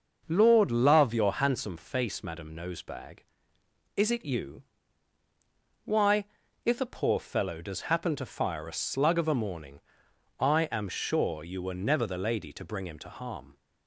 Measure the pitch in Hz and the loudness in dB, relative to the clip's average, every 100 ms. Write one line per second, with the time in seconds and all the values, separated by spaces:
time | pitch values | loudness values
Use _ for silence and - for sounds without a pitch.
0 | _ _ - 170 233 233 170 120 131 156 | _ _ -2 4 8 8 6 4 6 8
1 | 131 113 101 - 139 135 104 85 - 127 | 6 4 2 2 0 0 -4 -8 -6 -4
2 | 120 - 90 80 78 80 90 85 - 64 | -2 -4 -8 -8 -8 -8 -6 -8 -8 -10
3 | 67 - _ _ _ _ _ _ _ - | -12 -16 _ _ _ _ _ _ _ -2
4 | 208 233 156 123 69 78 _ _ _ _ | 0 0 -2 -4 -4 -12 _ _ _ _
5 | _ _ _ _ _ _ _ _ - 214 | _ _ _ _ _ _ _ _ -2 2
6 | 202 208 202 _ _ _ - 240 240 - | 4 2 -2 _ _ _ -2 0 -2 0
7 | 127 101 - 117 95 82 87 95 - 160 | 2 2 0 -2 0 -4 -6 -6 -2 0
8 | 175 147 - - 101 78 82 - - - | 0 -4 -6 -2 -2 -2 -6 -6 -6 0
9 | 147 170 156 135 107 85 71 71 _ _ | 2 2 0 0 0 -4 -10 -16 _ _
10 | _ _ _ _ 135 156 165 110 101 - | _ _ _ _ 2 2 0 -2 -4 -6
11 | - 160 104 78 85 92 92 90 104 147 | -2 0 0 -2 -6 -4 -4 -2 0 0
12 | 107 90 101 117 80 - 85 101 92 78 | 0 -2 -2 -2 -4 -12 -8 -6 -6 -10
13 | - - 123 90 - - _ _ | -14 -10 -10 -10 -12 -20 _ _